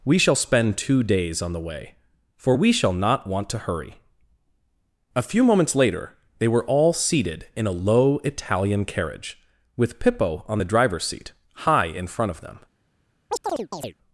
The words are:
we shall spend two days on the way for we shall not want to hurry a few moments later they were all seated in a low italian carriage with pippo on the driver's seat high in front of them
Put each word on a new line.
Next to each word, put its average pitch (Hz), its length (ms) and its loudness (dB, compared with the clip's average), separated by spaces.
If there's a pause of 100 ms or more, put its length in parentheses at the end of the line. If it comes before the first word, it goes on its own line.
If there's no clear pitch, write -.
we 147 140 4
shall 165 180 4
spend 113 440 2
two 135 240 2
days 92 400 0
on 87 100 -4
the 85 60 -6
way 80 340 -12 (420)
for 127 200 2
we 196 160 4
shall 110 220 2
not 98 340 0
want 95 240 -4
to - 160 -6
hurry - 340 -8 (1120)
a 127 60 0
few 220 220 0
moments 196 320 4
later 117 420 0 (220)
they 117 80 2
were 117 180 2
all 151 260 4
seated 98 640 -2
in 110 120 -2
a 92 100 -2
low 120 460 4
italian 101 600 -2
carriage - 540 -8 (380)
with 117 220 0
pippo 101 480 0
on 107 120 -2
the 107 60 0
driver's 101 400 0
seat - 300 -10 (340)
high 135 200 2
in 87 200 -8
front 107 240 -4
of 80 80 -12
them - 220 -18 (1500)